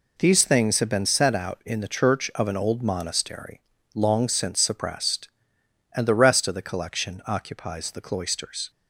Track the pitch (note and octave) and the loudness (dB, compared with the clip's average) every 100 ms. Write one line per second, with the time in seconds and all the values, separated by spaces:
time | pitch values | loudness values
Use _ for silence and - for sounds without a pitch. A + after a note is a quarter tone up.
0 | _ - E3+ F#3 - C3 A2 - A2+ G#2 | _ 2 4 4 4 4 4 0 0 0
1 | G2 - C#3 G#2 F2+ - - A2 G2+ - | 0 2 2 2 -6 -10 -6 -6 -6 2
2 | B2+ C3+ - - G#2+ G2 G#2 A#2 A2+ F2+ | 2 2 -2 -2 -2 0 -2 0 -2 -2
3 | E2+ - - - - - _ _ _ G#2+ | -2 -4 -4 -10 -14 -18 _ _ _ 0
4 | G#2+ G#2+ B2 - A2+ - - G#2+ F2+ E2 | 2 4 2 -2 -2 0 0 0 -6 -4
5 | - - - _ _ _ _ _ _ - | -4 -4 -10 _ _ _ _ _ _ -2
6 | A#2 A2 C3 - - F#2 - F#2+ E2 - | 0 6 6 6 -2 -6 -6 -6 -6 -6
7 | - F#2 - G2+ - G#2+ G2+ D#2+ - - | -8 -8 -6 -6 -6 -12 -10 -8 -10 -12
8 | - F#2+ F2+ - - - - _ | -6 -6 -4 -6 -8 -12 -12 _